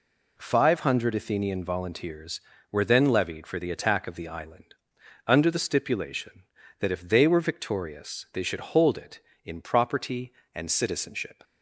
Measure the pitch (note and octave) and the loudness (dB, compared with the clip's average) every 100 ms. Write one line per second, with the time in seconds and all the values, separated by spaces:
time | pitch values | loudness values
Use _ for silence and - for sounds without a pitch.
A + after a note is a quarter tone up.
0 | _ _ _ _ - A#2 C#3+ E3+ D3 B2+ | _ _ _ _ 0 4 4 4 2 2
1 | A#2 G#2+ - G#2 G2+ F#2 F2 F2+ F2+ F2 | 2 -2 -2 -2 0 -2 -4 -4 -4 -8
2 | F2 D#2 D#2+ - _ - _ G2+ G2+ B2 | -10 -12 -12 -14 _ -20 _ -2 4 6
3 | C#3+ A2+ E2+ D#2+ D#2 F2 F2 E2+ A2 G2 | 6 4 2 -6 -8 -6 -4 -2 0 0
4 | - E2+ E2 E2 D#2+ D#2+ - - _ _ | -2 -10 -10 -10 -12 -18 -20 -20 _ _
5 | - - - C3 D#3+ E3 - C#3+ - A2 | -20 -12 4 4 4 0 0 0 0 -4
6 | D2 C#2 - - _ _ - _ G2 F2+ | -4 -8 -12 -20 _ _ -20 _ -4 -4
7 | F2 A2 D#3 F3 E3 - - G2+ E2+ D2 | 4 6 6 4 0 -6 -4 -4 -4 -12
8 | - - - F#2 F2+ - - F#3 D#3+ - | -14 -14 -10 -6 -6 -6 0 4 4 0
9 | - - _ _ - E2 - A#2+ A#2+ C3+ | -10 -20 _ _ -12 -12 0 2 2 -4
10 | - B2 B2+ _ _ - E2 - A#2+ E2+ | -4 -8 -8 _ _ -10 -6 -2 -2 -4
11 | - - - - _ _ | -6 -10 -10 -14 _ _